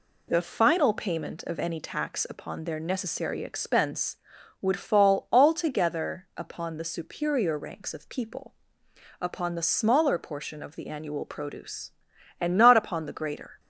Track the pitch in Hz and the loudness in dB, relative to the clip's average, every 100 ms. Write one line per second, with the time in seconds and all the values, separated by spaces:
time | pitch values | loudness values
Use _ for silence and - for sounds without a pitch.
0 | _ _ _ 170 - - 226 339 262 208 | _ _ _ 0 0 2 4 6 2 2
1 | 202 165 151 151 - 165 170 160 - 160 | -2 -2 -4 -8 -6 -4 -4 -4 -6 -4
2 | 160 - - - - 160 160 156 160 185 | -4 -6 -8 -8 -8 -6 -4 -4 -4 -4
3 | - - 165 - - - - 226 147 156 | -4 -4 -4 -4 -6 -8 0 2 2 -2
4 | - - _ - - _ 190 185 - 208 | -6 -8 _ -20 -20 _ -2 -2 2 6
5 | 196 196 _ 247 294 320 320 240 175 165 | 6 4 _ 6 6 4 0 0 0 0
6 | 156 170 _ - 165 - 170 160 165 - | -4 -6 _ -12 -10 -6 -6 -6 -6 -8
7 | 160 - 302 285 180 151 147 - - 151 | -10 -4 0 2 0 -2 -6 -10 -10 -10
8 | - - 220 50 50 _ _ _ _ _ | -8 -6 -4 -8 -12 _ _ _ _ _
9 | - - 180 - 175 170 160 - 214 247 | -20 -8 -6 -2 -2 -2 -2 0 4 4
10 | 220 180 - 147 - 151 143 156 151 151 | 4 0 -2 -8 -8 -10 -10 -10 -8 -8
11 | 156 147 - - 147 - - - - _ | -6 -6 -6 -6 -8 -8 -10 -12 -12 _
12 | _ _ - _ 175 180 240 233 - 170 | _ _ -20 _ 0 8 8 8 4 -4
13 | 151 - 151 - - - | -4 -6 -6 -6 -12 -18